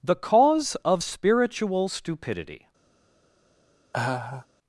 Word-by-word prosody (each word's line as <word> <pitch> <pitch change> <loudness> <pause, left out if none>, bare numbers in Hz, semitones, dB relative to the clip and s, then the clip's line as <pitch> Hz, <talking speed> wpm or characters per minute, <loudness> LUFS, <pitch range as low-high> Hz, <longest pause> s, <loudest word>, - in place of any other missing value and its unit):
THE 180 - +2
CAUSE 285 - +4
OF 175 0 +2
SPIRITUAL 205 -2 0
STUPIDITY. 130 - -8
190 Hz, 65 wpm, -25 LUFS, 170-240 Hz, -, CAUSE